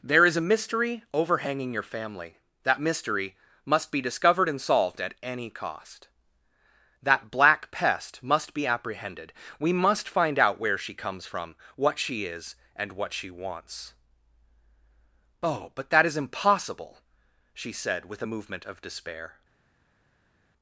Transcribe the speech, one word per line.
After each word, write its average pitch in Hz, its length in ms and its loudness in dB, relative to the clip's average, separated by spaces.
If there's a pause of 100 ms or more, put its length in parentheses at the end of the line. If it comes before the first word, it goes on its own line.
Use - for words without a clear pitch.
"There 151 220 6
is 170 100 4
a 165 60 2
mystery 220 640 0 (100)
overhanging 143 600 0
your 107 100 -2
family; 104 540 -10 (260)
that 131 160 2
mystery 110 560 -2 (300)
must 151 260 0
be 147 80 -2
discovered 175 480 4
and 139 120 -4
solved 104 420 2
at 90 200 -6
any 123 280 -8
cost. - 580 -12 (960)
That 131 260 2
Black 143 400 6
Pest - 540 -2
must 147 300 0
be 147 120 -4
apprehended. 101 680 -6 (260)
We 170 140 2
must 185 340 2
find 156 320 0
out 104 200 6
where 104 180 0
she - 160 -10
comes 95 320 -8
from, 85 300 -8 (200)
what 147 220 2
she 110 280 -6
is, 85 300 -10 (200)
and 101 180 -8
what 95 180 -6
she 95 200 -10
wants!" 87 640 -12 (1500)
"Oh, 135 320 -4
but - 160 -8
that 160 160 6
is 160 100 -2
impossible!" 147 840 0 (540)
she 117 180 -10
said 90 320 -4
with 101 160 -10
a 117 60 -4
movement 104 400 -8
of 98 160 -14
despair. - 580 -12 (1200)